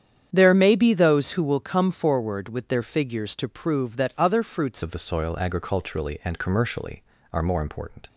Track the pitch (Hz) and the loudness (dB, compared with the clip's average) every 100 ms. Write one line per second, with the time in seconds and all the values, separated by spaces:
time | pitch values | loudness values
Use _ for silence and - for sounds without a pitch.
0 | _ _ _ 180 185 190 190 214 233 180 | _ _ _ 6 6 8 6 6 4 6
1 | 165 147 - - 147 143 - 185 185 - | 4 4 0 -2 0 -2 0 0 0 0
2 | 160 135 110 101 98 117 - 127 117 160 | 0 0 -2 -6 -6 -10 -2 -4 -2 -4
3 | 135 117 104 - 123 - 170 147 123 117 | -4 -6 -6 -6 -8 -6 -4 -2 -4 -4
4 | 131 - 175 220 220 - 139 - 82 82 | -4 0 0 0 -2 -4 -4 -4 -10 -6
5 | - 85 80 82 90 87 - 95 - 92 | -4 -2 -4 -4 -4 -4 -4 -4 -4 -6
6 | 73 73 - 82 - 98 120 - - - | -6 -6 -8 -6 -2 -2 -2 -6 -10 -14
7 | _ _ _ 82 82 87 76 - - - | _ _ _ -4 -2 -2 -4 -10 -14 -16
8 | - | -20